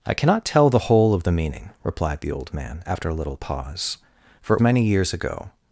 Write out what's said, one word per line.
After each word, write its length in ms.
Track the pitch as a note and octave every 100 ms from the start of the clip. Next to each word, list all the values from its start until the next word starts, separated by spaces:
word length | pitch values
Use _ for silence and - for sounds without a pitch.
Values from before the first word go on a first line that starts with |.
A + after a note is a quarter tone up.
"I 120 | -
cannot 300 | - D3 A3
tell 260 | - D3+ D3
the 180 | B2 -
whole 240 | A2+ A2
of 100 | G2+
the 80 | F2+
meaning," 380 | E2+ D#2 - - -
replied 380 | - - D2+ D2
the 100 | D2+
old 200 | C2+ C2
man, 260 | D2+ B1 E2 -
after 220 | F2+ F2+
a 40 |
little 240 | D#2+ D2 C2+
pause, 600 | - C2+ C2 F2 - - _ _ _ _
"for 140 | - A2
it 60 |
many 200 | A#2 B2
years 320 | A2 G2 F2+
ago. 380 | F2+ - D#2+ - _ _